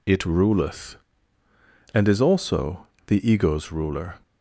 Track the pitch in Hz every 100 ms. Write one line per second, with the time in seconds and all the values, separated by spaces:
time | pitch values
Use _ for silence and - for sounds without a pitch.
0 | - 92 90 85 101 101 73 - - -
1 | _ _ _ _ _ _ _ _ _ 110
2 | 101 101 139 190 - 80 71 90 - _
3 | - 104 117 110 87 78 - 80 78 71
4 | 87 - _ _